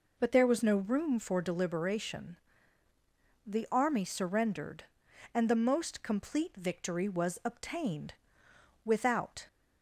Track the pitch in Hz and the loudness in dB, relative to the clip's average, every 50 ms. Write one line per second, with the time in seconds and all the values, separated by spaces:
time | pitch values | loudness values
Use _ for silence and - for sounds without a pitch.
0 | _ _ _ _ 247 240 - 254 254 247 240 233 233 214 208 196 196 196 247 285 | _ _ _ _ -2 4 6 6 6 6 4 4 4 4 4 2 2 0 0 0
1 | 339 311 254 220 - - 190 180 165 185 170 170 185 170 175 160 165 185 208 226 | 2 0 -2 -2 0 0 -2 0 0 0 -2 -2 -2 -2 0 -2 -2 -2 -2 -4
2 | - - - - - 160 175 _ _ _ _ _ _ _ _ _ _ _ _ _ | -4 -6 -8 -10 -10 -12 -16 _ _ _ _ _ _ _ _ _ _ _ _ _
3 | _ _ _ _ _ _ _ _ _ 220 202 226 220 - - 254 277 311 302 214 | _ _ _ _ _ _ _ _ _ -4 -4 -4 -2 0 2 2 2 4 2 0
4 | 185 - - - 196 175 190 214 233 220 180 151 147 - 156 - - _ _ _ | 0 -2 -4 -4 -4 0 2 0 2 0 -2 -4 -6 -8 -10 -14 -18 _ _ _
5 | _ _ - - - - _ 233 226 214 240 226 226 247 269 339 320 - - - | _ _ -20 -20 -20 -4 _ 0 2 4 4 4 4 2 2 0 0 -6 -10 -10
6 | - - 208 202 - - - 294 320 370 - 196 175 185 170 - - - 170 175 | -4 -4 -4 -4 -4 -2 -2 -2 -2 -2 -8 -4 -4 -4 -4 -4 -6 -4 -2 -2
7 | 185 208 185 175 170 180 175 - _ 240 - - - - - 339 330 220 156 147 | -2 -2 0 0 -2 -2 -2 -4 _ -6 -6 -6 -12 -8 -6 -4 -2 -2 -2 -4
8 | 147 151 - _ _ _ _ _ _ - - - - _ _ _ _ 220 226 214 | -8 -12 -14 _ _ _ _ _ _ -20 -20 -20 -20 _ _ _ _ 0 0 4
9 | - 247 233 196 - - _ - - - _ _ _ _ _ _ | 4 2 2 2 -2 -4 _ -16 -16 -16 _ _ _ _ _ _